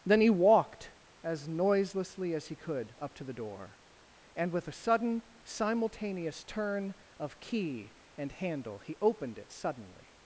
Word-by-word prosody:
Then 210 +3 +8
he 220 - +10
walked 200 -3 +7 0.3
as 160 -3 -4
noiselessly 190 +1 +1
as 155 -1 -3
he 160 - -8
could 125 -8 -6
up 145 -1 -7
to - - -11
the 135 -1 -8
door, 105 -5 -10 0.6
and 170 +2 0
with 175 -1 -2
a 150 - -7
sudden 230 0 +2 0.2
simultaneous 210 -7 -2
turn 200 -2 -3 0.2
of 150 -3 -7
key 140 - -4 0.2
and 140 -2 -5
handle 135 - -5
he 155 - -10
opened 210 - +2
it - - -15
suddenly. - - -8
175 Hz, 150 wpm, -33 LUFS, 145-205 Hz, 0.6 s, he